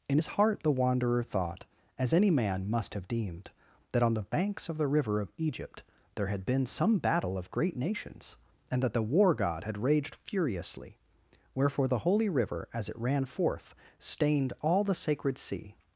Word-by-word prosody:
In 140 - +3
his 155 +2 +3
heart 210 +1 +2
the 155 - +4
Wanderer 125 -2 +2
thought, 90 -7 -4 0.3
as 130 +1 +2
any 195 +4 +6
man 100 - +1
must 115 -1 -1
have 100 -3 -7
deemed, 100 -6 -5 0.4
that 120 - +3
on 115 -1 +4
the 110 - -1
banks 190 - -2
of 165 - -4
the 150 -2 +1
River 135 -8 +2
of 100 - -7
Egypt 155 -4 -5 0.3
there 100 - -2
had 95 -1 -4
been 130 +3 +1
some 215 - +3
battle 165 - +1
of 90 0 -8
great 175 +2 0
nations, 160 - -5 0.3
and 125 -1 +1
that 130 -4 0
the 115 - +1
War 175 - +5
God 85 - -2
had 110 0 -6
raged 150 +2 +2
furiously, 140 - -4 0.6
wherefore 135 0 +2
the 125 -3 +1
holy 205 +5 +3
river 130 - -1
as 115 -3 -3
it 115 - -8
ran 135 +3 +1
forth 130 - -3 0.2
stained 145 -4 +1
all 180 +7 +3
the 195 -2 +1
sacred 140 -5 0
sea. - - -3
130 Hz, 190 wpm, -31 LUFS, 110-155 Hz, 0.6 s, any